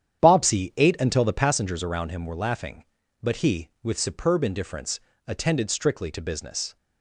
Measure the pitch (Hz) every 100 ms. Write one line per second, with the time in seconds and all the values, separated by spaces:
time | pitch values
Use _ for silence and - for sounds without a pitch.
0 | _ _ 160 185 - 104 92 - 151 -
1 | 131 131 107 - 143 - 98 85 87 85
2 | 85 90 82 82 110 120 78 73 _ _
3 | _ _ 117 113 160 87 80 _ 113 113
4 | - - 165 175 127 92 92 78 - -
5 | _ _ - - 160 156 110 - 151 -
6 | 85 - 82 78 65 - - _ _ _